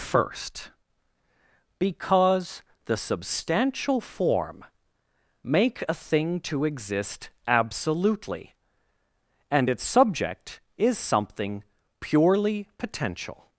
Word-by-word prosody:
First, - - -2 1.1
because 185 0 +2 0.2
the - - -1
substantial 265 -1 -1
form - - -2 0.8
make 245 -1 +2
a - - +3
thing 165 +1 -1
to 150 -3 -3
exist 105 -9 -4 0.2
absolutely, 155 - 0 1.0
and 135 -3 +4
its 125 - 0
subject 230 - +2 0.2
is 230 +1 +2
something 105 0 -2 0.4
purely 200 +6 +3
potential. 135 - -7
165 Hz, 80 wpm, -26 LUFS, -, 1.1 s, and